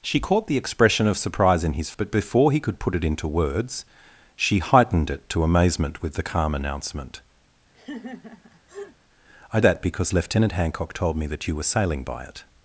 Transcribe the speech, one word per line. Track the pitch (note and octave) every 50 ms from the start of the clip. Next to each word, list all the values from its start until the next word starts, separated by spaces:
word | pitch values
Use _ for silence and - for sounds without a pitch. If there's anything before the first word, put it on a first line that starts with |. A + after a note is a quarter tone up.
| -
She | - - D3
caught | - - F#3+ A3 G#3+
the | - D3+
expression | B2 - - - - A#2 G#2+ - - A2
of | G#2+ F#2+
surprise | - - G2+ - - G2+ F#2 F2+ E2+ E2
in | D#2+ C2+
his | D#2 D2+ -
but | - - G#2+ -
before | - G#2+ F#2+ - - A#2 C#3 D3+
he | C3+ D3+
could | C#3 A2+ G2 -
put | - A2 F2+
it | F2 E2
into | D#2 D#2 - -
words | D#2 D2 E2+ D#2+ C#2 C#2 F#2 B2 C3 - - - _ _ _ - - - _ _ _ _
she | - - - G#2 F#2+
heightened | E2+ - - B2+ A#2+ - - E2+ D#2 D2+
it | C#2+ - - _
to | - E2+ D#2+
amazement | D#2+ E2+ F2 F2 F2+ D#2+ - D#2+ D2 D#2 -
with | - D#2+ -
the | -
calm | D#2 - - E2+ D#2+ D#2 D2
announcement: | C#2 C#2 C#2+ C#2+ C#2 - - - D#2 C2+ B1+ - - _ _ _ _ _ _ _ _ _ _ _ _ _ - D4 A3+ G3 C4 B3+ - - A3+ A#3 F#3 _ - _ _ _ _ - G4+ G4+ F4+ - _ _ _ _ _ _ _ - - - -
"I | - A2
that | G#2 G2 F2 -
because | - F2+ - - F2+ -
Lieutenant | F#2 E2+ - - - G#2+ A2+ G#2
Hancock | F2 F2+ E2+ D#2+ - - E2 - -
told | - F#2 E2 D#2
me | D#2 D#2
that | D2 D2+ D2 - -
you | E2
were | D2+ D2+
sailing | - - A#2 G2+ F2 D#2 C2+ B1+
by | B1+ A#1+ A#1+
it." | B1+ - - - - _ _ _